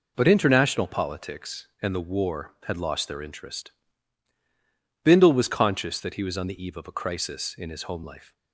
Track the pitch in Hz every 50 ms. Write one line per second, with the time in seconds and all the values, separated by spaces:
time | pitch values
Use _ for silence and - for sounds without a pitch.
0 | _ _ _ - 123 123 - 101 - 143 131 127 139 139 - - 95 - - -
1 | 85 73 76 78 - - 73 71 - - - - - _ _ _ - 101 92 92
2 | 85 85 92 101 98 90 80 76 73 - _ _ - - 95 85 87 78 73 -
3 | - - 76 71 76 76 73 - - 67 - - - - _ _ _ _ _ _
4 | _ _ _ _ _ _ _ _ _ _ _ _ _ _ _ _ _ _ _ _
5 | _ 156 170 185 185 170 139 123 117 - - - 113 104 95 - - 85 - -
6 | - 92 - - 98 92 87 95 90 92 98 90 92 90 - 85 78 87 _ -
7 | - 90 87 92 - - 73 - - - - - 92 82 80 78 - - 90 82
8 | 82 80 71 - - _ _ _ _ _